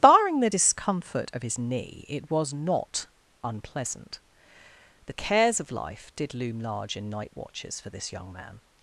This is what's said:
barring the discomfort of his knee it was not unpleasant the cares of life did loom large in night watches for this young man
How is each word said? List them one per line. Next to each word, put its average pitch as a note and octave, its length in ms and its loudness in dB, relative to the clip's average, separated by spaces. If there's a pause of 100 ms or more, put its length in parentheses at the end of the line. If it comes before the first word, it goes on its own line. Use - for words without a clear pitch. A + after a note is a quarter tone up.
barring E4+ 380 10
the A#3+ 100 4
discomfort - 880 0
of B2 80 -6
his A#2+ 160 -4
knee A#2+ 500 -4
it D3 220 -8
was D#3 240 -2
not D#3 520 -2 (380)
unpleasant - 760 -8 (880)
the - 60 -12
cares A3 440 2
of C#3+ 140 -6
life G#2+ 440 -10
did D3 180 -6
loom A#2+ 260 -4
large G#2 340 -6
in G#2 140 -8
night G#2+ 260 -8
watches - 460 -12
for - 80 -14
this - 240 -12
young F#2 180 -14
man F#2+ 300 -16 (220)